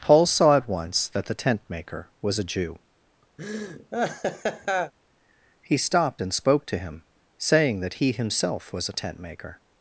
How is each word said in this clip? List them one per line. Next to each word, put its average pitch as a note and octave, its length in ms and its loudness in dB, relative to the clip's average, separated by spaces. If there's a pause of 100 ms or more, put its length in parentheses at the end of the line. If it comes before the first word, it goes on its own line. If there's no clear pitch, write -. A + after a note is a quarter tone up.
Paul D#3 240 8
saw D#3 320 6
at B2 100 0
once F2+ 420 -4
that G2+ 180 -4
the - 80 -2
tent A#2+ 340 0
maker E2 400 -10 (140)
was G#2 160 0
a G#2 40 -2
Jew. E2+ 360 -4 (2750)
He - 160 0
stopped D#3+ 460 0
and F#2+ 120 -2
spoke C#3+ 340 2
to F#2+ 120 -4
him, D#2+ 240 -10 (360)
saying C#3 420 2
that F#2 140 -4
he C3+ 180 0
himself A2 600 -4
was F2+ 160 -6
a G2 60 -10
tent - 240 -6
maker. E2 420 -14 (200)